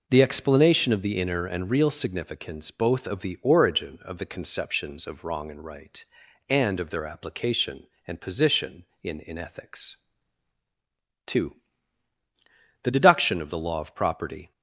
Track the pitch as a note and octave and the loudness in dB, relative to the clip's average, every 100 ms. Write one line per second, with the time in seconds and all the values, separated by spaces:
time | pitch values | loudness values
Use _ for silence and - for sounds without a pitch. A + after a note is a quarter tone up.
0 | _ B2 C3 - - C3+ D#3+ D#3+ B2+ G#2+ | _ 6 6 2 4 6 6 6 2 0
1 | G2+ G2 F2+ F2 F2+ F2+ F#2 C3 D3+ - | 0 -2 -2 -2 -2 -4 -2 2 2 0
2 | A2 F2+ D#2 D2+ - D#2 - - A2+ B2+ | -4 -4 -6 -12 -10 -10 -10 -2 0 0
3 | - F#2+ F#2+ F2 B2 E3+ A2+ D#2 D2 - | -2 -6 -6 -4 4 6 4 2 -6 -14
4 | - F2 - - E2 - D2+ - D2+ C#2+ | -12 -10 -8 -6 -4 -4 -4 -6 -6 -10
5 | - D2+ E2 D#2+ D2+ D2 D#2 D2 D#2+ - | -10 -10 -6 -6 -6 -12 -14 -14 -16 -18
6 | - - - _ - C#3 A2+ F#2 D#2+ E2+ | -20 -20 -20 _ -2 0 2 0 -4 -6
7 | D#2 - D#2+ - A#2+ A2+ - C#2 - _ | -6 -10 -12 -4 -2 -2 -4 -6 -18 _
8 | - E2+ - F#2+ D3+ - - C2+ _ _ | -12 -10 -8 0 2 2 -4 -12 _ _
9 | F#2 D#2 - E2 E2+ - - - - - | -10 -8 -10 -10 -10 -14 -16 -14 -14 -16
10 | _ _ _ _ _ _ _ _ _ _ | _ _ _ _ _ _ _ _ _ _
11 | _ _ - A#2 D#2 - _ _ _ _ | _ _ -2 -2 -2 -8 _ _ _ _
12 | _ _ _ _ _ _ _ _ B2 C3 | _ _ _ _ _ _ _ _ -2 6
13 | F3+ E3+ - F2+ D2 E2 E2 E2 D#2 - | 6 6 0 -2 -4 -4 -4 -4 -6 -2
14 | F#2 E2 D#2+ D#2+ E2 _ | -2 0 -8 -10 -16 _